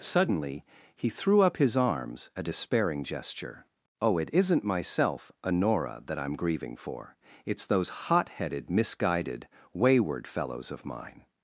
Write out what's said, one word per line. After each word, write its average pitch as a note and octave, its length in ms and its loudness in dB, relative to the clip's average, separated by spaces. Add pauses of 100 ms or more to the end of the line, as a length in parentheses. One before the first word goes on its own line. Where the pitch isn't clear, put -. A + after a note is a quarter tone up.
Suddenly D#2+ 640 0 (300)
he - 140 -2
threw G3+ 320 4
up F#3 160 4
his B2+ 200 4
arms C2+ 580 -2
a F#2 80 -6
despairing E2 600 0
gesture. C2+ 640 -8 (360)
"Oh, A2 160 2
it D#2+ 160 0
isn't E3+ 300 2
myself, F2+ 680 -2 (120)
Honora, F2 640 2
that D#2 100 -2
I'm C#2+ 180 -4
grieving D2+ 400 -2
for! A#1 400 -12 (300)
It's G#2+ 200 -4
those F#2+ 240 2
hot - 400 0
headed, D2 400 -6
misguided, F2 800 0 (260)
wayward F#2 540 2
fellows B1+ 460 -6
of C2+ 140 -12
mine! A#1 400 -12 (180)